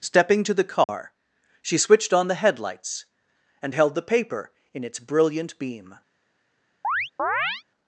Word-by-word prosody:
Stepping 195 +4 +4
to 205 0 -1
the 190 - +3
car, - - -1 0.5
she 165 - -1
switched 215 +7 +6
on 180 0 +4
the 185 0 -2
headlights 190 - -1 0.6
and 135 -1 -6
held 150 0 +3
the 170 - -2
paper 230 +5 -2 0.2
in 135 - -9
its 120 - -8
brilliant 160 +5 0
beam. 110 -8 -11
165 Hz, 130 wpm, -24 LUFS, 140-195 Hz, 0.6 s, switched